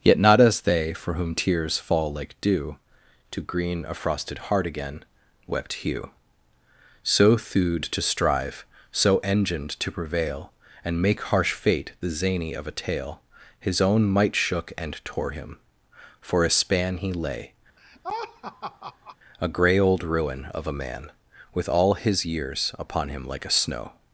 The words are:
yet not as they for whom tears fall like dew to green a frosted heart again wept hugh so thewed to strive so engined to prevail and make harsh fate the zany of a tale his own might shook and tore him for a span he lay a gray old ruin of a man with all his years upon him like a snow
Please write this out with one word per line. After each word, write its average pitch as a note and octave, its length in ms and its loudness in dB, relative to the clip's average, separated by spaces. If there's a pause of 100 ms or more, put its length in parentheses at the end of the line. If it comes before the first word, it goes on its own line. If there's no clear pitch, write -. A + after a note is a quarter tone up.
yet G#2 140 8
not G#2+ 240 8
as A#2 200 6
they E2 320 0
for E2+ 200 -6
whom E2 220 -2
tears E2 420 0
fall D#2+ 340 0
like D2 300 -8
dew D2+ 360 0 (540)
to - 100 -6
green F2 460 -4
a - 60 -6
frosted - 440 -4 (120)
heart F#2+ 160 2
again C#2+ 380 -8 (440)
wept - 340 -6
hugh B1+ 280 -4 (960)
so G#2 320 6
thewed F2 480 0
to - 180 -4
strive C#2+ 640 -2 (260)
so G2 280 4
engined F#2 600 0
to - 120 -6
prevail D#2+ 600 -4 (300)
and E2+ 180 -2
make G2+ 200 2
harsh - 320 2
fate - 480 0
the F2+ 80 -2
zany E2+ 440 -2
of D2+ 140 -8
a D2+ 40 -6
tale C#2+ 500 -6 (380)
his F#2 220 -2
own G#2 240 4
might G2+ 300 4
shook - 420 -2
and D#2 280 -8
tore C#2+ 260 -4
him D2 280 -12 (600)
for F2 240 2
a E2 60 2
span F#2 480 0
he F#2+ 160 -4
lay C#2+ 400 -6 (1900)
a F2 80 -2
gray F2+ 300 2
old F#2 260 4
ruin D2+ 500 -2
of D#2+ 140 -6
a D2+ 40 -4
man C2 380 -10 (440)
with F2 140 -2
all F#2 260 4
his G2 300 0
years D#2+ 540 -4
upon D2+ 320 -4
him C2+ 160 -8
like C2+ 200 -8
a - 40 -10
snow - 440 -2 (200)